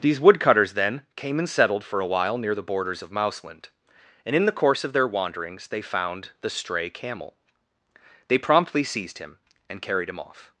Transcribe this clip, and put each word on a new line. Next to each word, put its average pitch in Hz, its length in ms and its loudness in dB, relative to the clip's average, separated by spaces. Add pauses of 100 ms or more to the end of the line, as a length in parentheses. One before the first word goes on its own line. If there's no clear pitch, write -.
These 143 180 2
Woodcutters, 135 540 6
then, 101 300 -2 (120)
came 139 220 -4
and 170 100 -2
settled 107 360 2
for - 160 -4
a 95 80 -2
while 92 320 0
near 107 160 -2
the 101 80 -6
borders 92 400 -4
of 85 80 -16
Mouseland; 98 580 -6 (560)
and 127 100 -2
in 180 120 4
the 208 100 -2
course 135 260 2
of 135 100 -8
their 131 140 4
wanderings 90 600 -6
they 107 140 -6
found 92 500 -6 (100)
the 110 80 -6
stray 85 400 -6
Camel. 104 460 -12 (920)
They 127 120 4
promptly 151 440 4
seized 101 360 -8
him, 78 180 -14 (320)
and 95 100 -10
carried 92 300 -4
him 90 100 -10
off. - 300 -14 (100)